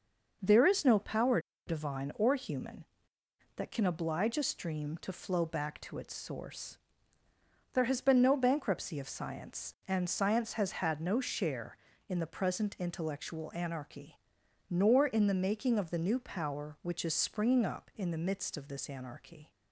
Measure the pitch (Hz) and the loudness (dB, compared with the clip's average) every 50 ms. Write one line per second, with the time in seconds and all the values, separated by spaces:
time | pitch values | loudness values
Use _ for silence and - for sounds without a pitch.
0 | _ _ _ _ _ _ _ _ 196 175 208 226 269 359 403 - - 269 226 202 | _ _ _ _ _ _ _ _ 4 6 8 8 8 6 4 4 6 6 6 6
1 | - - - 220 240 262 247 175 - _ _ _ _ - 170 151 151 147 139 135 | 2 -2 0 0 2 4 2 0 0 _ _ _ _ -6 -4 -4 -2 -4 -4 -4
2 | 139 143 - - 202 247 285 269 - - 147 131 - - - - 156 _ _ _ | -4 -6 -2 2 2 2 2 2 -2 -4 -4 -4 -4 -8 -12 -14 -18 _ _ _
3 | _ _ _ _ _ _ _ _ _ _ _ - - - - - 208 185 165 165 | _ _ _ _ _ _ _ _ _ _ _ -8 -8 -4 -2 2 2 2 2 0
4 | 170 160 156 165 196 233 - - - - - - - 170 156 151 147 147 151 - | -2 0 2 2 0 2 2 0 -2 -2 -4 -4 -4 -4 -4 -2 -4 -4 -6 -6
5 | - - 180 - - - 185 175 170 160 - 151 147 151 - - - - - 131 | -6 -8 -8 -8 -4 0 2 2 2 0 0 -4 -4 -4 -6 -10 -14 -10 -8 -8
6 | - - - - - - 147 - - - - - - - - _ _ _ _ _ | -8 -8 -10 -10 -8 -6 -8 -8 -8 -10 -10 -10 -10 -12 -12 _ _ _ _ _
7 | _ _ _ _ _ _ _ _ _ _ _ _ _ _ _ 254 247 220 269 - | _ _ _ _ _ _ _ _ _ _ _ _ _ _ _ 0 2 2 0 2
8 | - 269 262 247 247 262 277 269 240 247 277 302 - - 180 - - - 165 143 | 4 6 6 8 8 6 6 4 4 4 4 2 2 -2 -2 -2 -2 -4 -4 -6
9 | 135 - - - - 135 127 - 127 - - - - - - _ _ - 190 185 | -6 -6 -8 -8 -6 -8 -8 -8 -10 -8 -8 -8 -8 -8 -12 _ _ -2 0 0
10 | 180 170 - - 196 202 220 233 226 - - - 202 175 - - - 160 156 147 | 0 0 0 0 2 2 2 2 0 -2 -2 -2 -2 -2 -2 -2 -2 -2 -2 -2
11 | 160 175 202 262 247 - - - 185 160 135 120 - - - _ _ _ _ _ | -2 0 0 0 -2 -4 -4 -2 -2 -2 -2 -4 -8 -10 -14 _ _ _ _ _
12 | _ - 185 175 170 - - - 190 185 180 - 214 202 - - 180 175 - - | _ -4 -2 -2 -2 -4 -4 -2 -2 0 0 0 -2 -4 -2 -4 -6 -6 -4 -4
13 | 160 156 143 - - - 170 160 156 151 - 175 175 165 170 156 147 _ - - | -4 -4 -4 -6 -8 -8 -8 -8 -8 -8 -6 -6 -4 -4 -4 -6 -8 _ -14 -16
14 | - 160 - _ _ _ _ _ _ _ _ _ _ _ 175 175 196 214 247 262 | -16 -16 -20 _ _ _ _ _ _ _ _ _ _ _ 2 4 6 6 6 6
15 | 294 277 - 226 208 202 196 185 180 190 214 - - 262 233 214 180 160 - 165 | 4 4 2 2 2 4 2 2 2 0 0 0 0 0 2 2 0 -2 -2 0
16 | 165 185 233 254 _ - - 190 160 147 143 147 147 151 151 _ - 175 170 - | 0 0 0 -2 _ -6 -6 -4 -4 -4 -4 -6 -8 -10 -12 _ -4 -4 -4 -2
17 | - 165 - - - - - - 208 240 262 254 220 156 - - _ - _ - | -2 0 2 2 0 0 0 0 0 2 2 2 2 0 -2 -6 _ -16 _ -4
18 | 196 175 170 160 165 185 196 - - - - - 139 143 139 135 - - 139 131 | -4 -2 -2 -2 -2 -2 -2 -2 -4 -6 -6 -8 -8 -8 -8 -8 -6 -8 -8 -8
19 | 127 127 123 - - - - 139 147 _ _ _ _ _ | -8 -10 -12 -14 -16 -18 -18 -18 -20 _ _ _ _ _